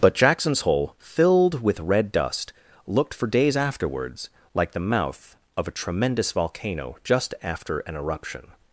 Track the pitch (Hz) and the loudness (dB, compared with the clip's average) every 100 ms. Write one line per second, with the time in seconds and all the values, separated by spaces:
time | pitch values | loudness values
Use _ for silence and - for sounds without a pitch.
0 | 95 - 127 165 156 139 90 71 71 _ | 6 6 2 4 0 0 2 0 0 _
1 | - - 170 185 180 151 110 95 82 101 | -6 2 6 6 4 2 0 0 0 2
2 | 104 85 65 - - _ _ - - 104 | 2 0 -2 -4 -10 _ _ -20 -2 0
3 | 151 - 120 120 147 139 139 - 80 67 | 0 -4 0 2 2 2 -2 -2 -4 -4
4 | 64 64 - _ _ 85 85 87 92 113 | -8 -10 -18 _ _ -2 -2 -2 -2 0
5 | 71 - - _ _ - 82 - - 87 | -2 -6 -20 _ _ -6 -6 -6 -6 -2
6 | 127 117 104 92 82 - 107 82 64 - | 0 0 -2 -2 -2 -4 -8 -6 -8 -12
7 | - 127 - - 90 80 - 76 - 78 | 0 0 0 -8 -8 -8 -6 -6 -6 -6
8 | 76 78 - 64 60 - _ | -4 -6 -8 -14 -16 -20 _